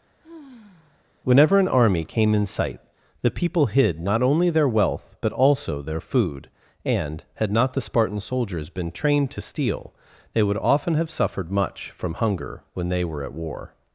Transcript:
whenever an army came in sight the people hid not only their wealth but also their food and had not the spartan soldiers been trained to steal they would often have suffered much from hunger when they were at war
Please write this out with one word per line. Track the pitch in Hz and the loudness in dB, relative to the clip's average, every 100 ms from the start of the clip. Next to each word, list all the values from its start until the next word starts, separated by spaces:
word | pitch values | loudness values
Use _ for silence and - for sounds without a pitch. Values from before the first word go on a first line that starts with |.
| _ _ 320 330 277 240 208 175 _ _ _ _ | _ _ -20 -18 -18 -20 -20 -20 _ _ _ _
whenever | 131 127 151 196 | 2 4 6 4
an | 190 | 2
army | 127 117 87 | 4 4 2
came | 80 - 107 | -2 0 2
in | 107 | 2
sight | 101 - 78 - _ _ _ _ | 0 -2 -4 -6 _ _ _ _
the | 120 | -2
people | - 170 170 127 | 0 -2 0 2
hid | 117 110 80 | 2 2 0
not | 90 110 | -2 0
only | 127 156 180 | 2 2 2
their | 156 143 | 2 2
wealth | 110 87 71 - _ | 2 2 0 -10 _
but | 107 | -4
also | 113 135 143 - 73 | 2 4 4 -2 -6
their | 71 80 | -4 -6
food | - 131 92 69 - _ _ _ | 0 0 0 -4 -14 _ _ _
and | 143 110 76 78 _ | -2 -2 -2 -6 _
had | - 107 | -4 0
not | 107 127 | 2 0
the | - | -2
spartan | - 120 107 104 | -2 0 0 -2
soldiers | - 127 110 87 76 | -4 -4 -2 -4 -6
been | 92 85 | -6 -6
trained | - 147 147 139 | -2 0 2 0
to | - | -4
steal | - - 127 65 50 _ _ - _ | -8 -4 -2 -2 -8 _ _ -20 _
they | 117 | 0
would | 104 101 | 2 2
often | 110 143 - | 2 2 2
have | 156 165 | -2 -2
suffered | - 101 - 82 | 0 -2 -2 -2
much | 98 95 - - | 0 -2 -4 -16
from | - 85 | -6 -6
hunger | 80 113 92 65 - _ | 0 0 0 -6 -10 _
when | - 87 | -6 -2
they | 90 | 0
were | 87 76 | -2 -4
at | 67 | -6
war | 73 80 50 - _ _ | -6 -6 -6 -10 _ _